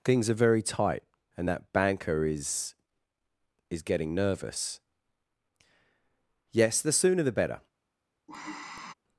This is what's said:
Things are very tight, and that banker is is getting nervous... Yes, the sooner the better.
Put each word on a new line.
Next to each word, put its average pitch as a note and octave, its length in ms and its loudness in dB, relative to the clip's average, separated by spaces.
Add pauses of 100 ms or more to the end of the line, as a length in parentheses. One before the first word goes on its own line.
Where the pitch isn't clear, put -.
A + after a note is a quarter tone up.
Things B2 260 2
are A2 100 0
very A2+ 240 4
tight, F#2+ 400 -2 (340)
and F2 120 -2
that - 260 -4
banker F#2+ 520 2
is D2+ 500 -4 (920)
is E2 120 -6
getting D#2+ 320 -2
nervous... F#2 680 -4 (1700)
Yes, A2 300 4
the D3+ 100 -2
sooner F#3 300 2
the C3+ 100 2
better. F2+ 300 -2 (1600)